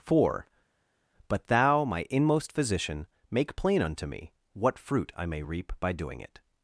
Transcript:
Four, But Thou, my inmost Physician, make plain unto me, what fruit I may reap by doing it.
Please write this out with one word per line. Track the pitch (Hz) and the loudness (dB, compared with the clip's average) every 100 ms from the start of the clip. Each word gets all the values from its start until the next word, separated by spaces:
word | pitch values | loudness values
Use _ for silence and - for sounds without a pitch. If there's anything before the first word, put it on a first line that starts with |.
Four, | - 160 90 92 - _ _ _ _ _ _ _ _ | 2 4 4 0 -10 _ _ _ _ _ _ _ _
But | 104 - | -4 2
Thou, | 117 135 147 143 | 4 6 4 0
my | 85 - | -2 0
inmost | 135 151 156 - | 2 4 2 0
Physician, | - 131 92 - 76 76 _ _ | -2 0 0 -2 -8 -10 _ _
make | 113 139 - | -2 -2 -2
plain | 190 196 | 0 2
unto | 82 78 73 | 0 -2 -8
me, | 64 - _ _ | -8 -14 _ _
what | 104 123 - | -2 -2 -2
fruit | - 135 - - | -4 -2 -2 -6
I | |
may | 87 78 | -6 -6
reap | 73 85 - - | -6 -8 -8 -4
by | 92 | -4
doing | 82 73 64 | -4 -6 -8
it. | - - _ _ | -16 -20 _ _